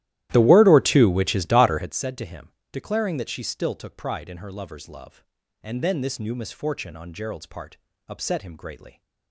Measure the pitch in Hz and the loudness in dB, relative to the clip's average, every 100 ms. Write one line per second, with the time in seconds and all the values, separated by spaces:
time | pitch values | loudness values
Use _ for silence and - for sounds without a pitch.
0 | _ _ _ 123 117 185 202 147 - 147 | _ _ _ 4 8 8 10 8 8 6
1 | 107 90 95 101 85 120 113 78 87 - | 6 4 0 -2 2 4 4 0 -6 -8
2 | 135 127 101 85 - _ _ 135 - 214 | -10 -10 -14 -14 -20 _ _ -16 -6 -4
3 | 208 156 113 - 113 - 160 101 95 - | -4 -6 -8 -8 -10 -6 -6 -6 -14 -10
4 | 139 95 76 87 101 98 92 76 - 71 | -8 -8 -10 -12 -12 -10 -12 -12 -16 -16
5 | 65 _ _ _ _ _ 110 123 165 175 | -18 _ _ _ _ _ -10 -4 -2 -2
6 | 131 - 107 123 110 - 151 143 92 80 | -4 -6 -8 -6 -10 -6 -6 -6 -10 -12
7 | 85 85 110 85 - - 73 _ _ _ | -14 -10 -10 -10 -12 -14 -14 _ _ _
8 | _ 104 - 180 90 78 85 73 - _ | _ -12 -6 -6 -6 -14 -14 -14 -20 _
9 | _ _ _ | _ _ _